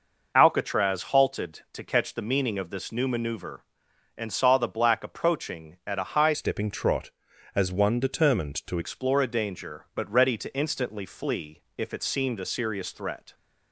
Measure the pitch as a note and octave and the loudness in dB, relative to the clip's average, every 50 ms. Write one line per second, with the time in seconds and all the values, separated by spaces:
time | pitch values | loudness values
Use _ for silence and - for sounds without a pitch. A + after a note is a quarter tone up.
0 | _ _ _ _ _ _ _ C3 C#3+ D#3+ - D3 B2 - - A2 G2+ G2 F#2+ F#2 | _ _ _ _ _ _ _ 8 8 8 6 2 -2 0 0 0 2 2 0 -2
1 | - - - C3+ C3+ C3 - - F#2 E2 D#2+ - - _ - - A2+ - - B2 | -4 2 4 4 4 4 2 -6 -6 -6 -8 -18 -20 _ -14 -14 -8 0 0 0
2 | A2+ - - - G#2 A2 C3 C#3+ C3+ A#2+ G2+ G2 F#2+ E2+ F#2+ F#2+ - - A2+ A#2 | 0 0 -8 -6 -4 -2 0 0 0 0 -2 -2 -4 -4 -6 -8 -8 -6 -4 -2
3 | C3 C3 B2 A#2 A#2 A#2 A#2 G2 F2 D#2 C#2 - _ _ _ _ _ _ _ _ | 0 0 0 -2 -2 -2 -4 -4 -8 -10 -10 -12 _ _ _ _ _ _ _ _
4 | _ _ _ - A2+ A2 - - - B2+ C3 C3 A#2+ G2 - A2+ A#2 A#2 A2+ - | _ _ _ -8 -8 -6 -2 2 4 4 4 4 2 -2 0 2 2 2 2 0
5 | - - _ - - E3+ E3 - - - F#2 E2 D#2+ D#2 E2+ _ _ G#2 G2+ F#2+ | -2 -14 _ 0 2 2 2 0 -4 -10 -8 -10 -10 -16 -18 _ _ -6 -4 -4
6 | F#2 - - D3+ D3+ D#3+ D#3 - - G#2 E2+ - G#2 G#2+ - - - G#2 D#2 C#2+ | -4 0 2 2 4 4 2 0 -2 -4 -2 0 -2 -4 -4 0 0 2 2 2
7 | - - _ _ _ _ _ _ - - _ G2+ F#2+ F2+ F#2 F#2 G2+ G#2 A#2 B2 | -2 -8 _ _ _ _ _ _ -20 -4 _ 0 0 0 2 2 2 2 2 0
8 | C3 C3 - - D#3+ D3 B2+ F#2+ D2+ C#2+ C#2+ - _ - F2+ E2+ E2 - - _ | 0 -2 0 2 4 4 4 2 0 -4 -6 -8 _ -4 -4 -4 -4 -6 -8 _
9 | B2+ B2+ C3+ C#3 C3+ A#2+ A2 A#2 G#2+ G2+ F#2 - F#2 D#2+ D2+ D2+ - _ _ - | -2 0 2 2 0 0 0 -2 -2 -2 -4 -8 -10 -10 -12 -12 -16 _ _ -6
10 | G#2 G2+ G#2 A#2+ C3 C3 A#2 G2+ - - - C3+ D3+ D#3 - - B2+ G#2 G#2+ G#2 | -6 2 4 6 6 6 2 -2 -6 -6 -2 -2 -2 -2 -2 -4 -4 -4 -4 -8
11 | G2 - - - - D3 B2 F#2 D#2 D2+ - - _ _ _ - A2 - - G2+ | -8 -8 -10 -6 -2 -2 -2 -2 -4 -10 -14 -20 _ _ _ -6 -6 -6 -4 -6
12 | - - - C#3+ C3+ C3 A#2+ F#2+ F#2 - - - A#2 A2 G#2+ G2 F2+ - - - | -6 -4 -2 -2 -2 -2 -2 -4 -6 -6 -4 -4 -4 -2 -2 -4 -6 -8 -8 -6
13 | G2+ F#2 D2 - _ - - _ _ _ _ _ _ _ | -6 -6 -6 -8 _ -20 -20 _ _ _ _ _ _ _